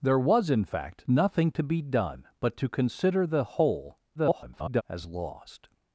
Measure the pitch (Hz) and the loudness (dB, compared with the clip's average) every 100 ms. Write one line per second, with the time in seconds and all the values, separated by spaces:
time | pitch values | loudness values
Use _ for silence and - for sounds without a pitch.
0 | 135 135 131 233 175 123 95 85 69 - | 2 2 4 2 2 0 0 -4 -8 -10
1 | - 127 190 - 160 - 143 165 147 123 | 0 2 2 2 0 0 -2 -4 0 -2
2 | 90 64 - _ 120 - 131 - 123 - | -2 -8 -18 _ -4 -2 -4 0 -2 2
3 | 185 185 175 156 120 - 151 80 139 - | 0 2 0 0 -2 0 0 0 -8 -20
4 | _ 151 156 - 120 - 139 120 - 87 | _ 0 0 0 -4 -10 -2 -2 -2 -10
5 | 82 87 80 - - - - _ _ | -8 -6 -8 -10 -20 -20 -20 _ _